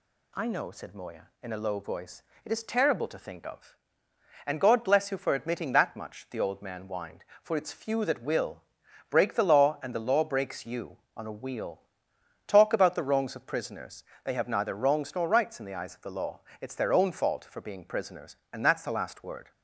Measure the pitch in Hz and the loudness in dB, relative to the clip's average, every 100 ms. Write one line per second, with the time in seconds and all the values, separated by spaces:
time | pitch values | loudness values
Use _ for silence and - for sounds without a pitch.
0 | _ _ _ - 233 185 95 - 98 98 | _ _ _ -6 -4 -4 -6 -8 -12 -10
1 | 90 82 85 _ 120 107 107 104 101 90 | -10 -12 -20 _ -8 -4 -2 -2 -4 -6
2 | 90 - _ _ - 220 - 240 285 196 | -6 -16 _ _ -6 -6 -2 0 2 0
3 | - 95 - 90 - - - _ _ _ | -4 -8 -12 -10 -12 -12 -20 _ _ _
4 | _ _ _ - - 147 196 233 - 196 | _ _ _ -12 -8 2 4 4 4 2
5 | 190 190 - 135 165 170 151 131 175 107 | 2 -4 0 0 0 -4 4 4 4 -2
6 | 80 - - 117 98 95 98 90 95 90 | -12 -12 -10 -2 -2 -2 -10 -10 -8 -8
7 | 82 85 - - - 156 151 - - 226 | -8 -14 -20 -20 -4 -4 -4 -12 -4 -2
8 | 202 117 120 160 85 80 _ _ _ - | 0 -2 0 0 0 -6 _ _ _ -20
9 | _ 151 196 - 190 147 143 151 127 113 | _ 4 4 2 6 8 8 4 -6 -4
10 | 113 143 147 135 139 - 117 120 82 - | 2 2 2 0 -2 -6 -6 -6 -6 -12
11 | _ - 110 107 131 123 92 82 _ _ | _ -10 -8 -8 -6 -6 -6 -10 _ _
12 | _ _ _ _ - 208 214 214 185 175 | _ _ _ _ 6 8 8 6 4 4
13 | 139 139 131 123 - 127 107 95 64 - | 2 2 2 -8 -4 -4 -4 -12 -12 -16
14 | _ - - 127 120 110 101 101 131 151 | _ -10 -4 -2 0 0 -2 0 2 2
15 | 147 180 165 220 - - 98 92 90 - | -2 -4 0 0 0 -8 -8 -8 -8 -10
16 | 98 95 85 - - - 131 - 104 131 | -8 -4 -4 -6 -20 -16 -14 -4 2 2
17 | 190 - 101 71 - 120 104 95 87 110 | 2 0 -2 -2 -8 -12 -10 -12 -6 -6
18 | 95 82 76 - _ 113 135 165 - 110 | -6 -14 -16 -20 _ 0 2 2 -2 -4
19 | 95 - 95 73 - _ | -6 -8 -12 -12 -14 _